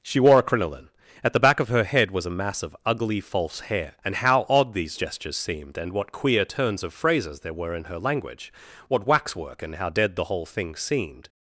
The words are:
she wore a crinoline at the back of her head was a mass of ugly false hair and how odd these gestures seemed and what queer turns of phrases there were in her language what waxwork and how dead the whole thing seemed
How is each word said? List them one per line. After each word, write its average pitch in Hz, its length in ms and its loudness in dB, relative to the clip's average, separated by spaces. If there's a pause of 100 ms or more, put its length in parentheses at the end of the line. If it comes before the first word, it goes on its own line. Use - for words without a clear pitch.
she - 160 -2
wore 135 200 10
a 120 40 4
crinoline 92 460 -2 (340)
at 123 100 2
the 123 60 4
back 135 200 6
of 120 100 -2
her 120 140 2
head 113 260 2
was 92 160 -2
a 87 100 -4
mass 98 280 -4
of 76 200 -12
ugly 113 380 -2
false 90 400 -4
hair 90 320 -4 (100)
and 98 120 -4
how 131 340 2
odd 135 240 4
these 85 240 -4
gestures - 400 -6
seemed 73 400 -8
and 87 160 -6
what 101 180 -4
queer 117 320 0
turns 110 400 -4
of 85 100 -8
phrases 101 480 -2
there 82 120 -8
were 85 220 -6
in 82 80 -8
her 87 160 -10
language 113 520 -6 (360)
what 113 180 0
waxwork - 560 -2
and 80 140 -8
how 87 140 -4
dead 95 280 0
the 87 100 -2
whole 87 200 -4
thing 82 320 -8
seemed 82 520 -6 (200)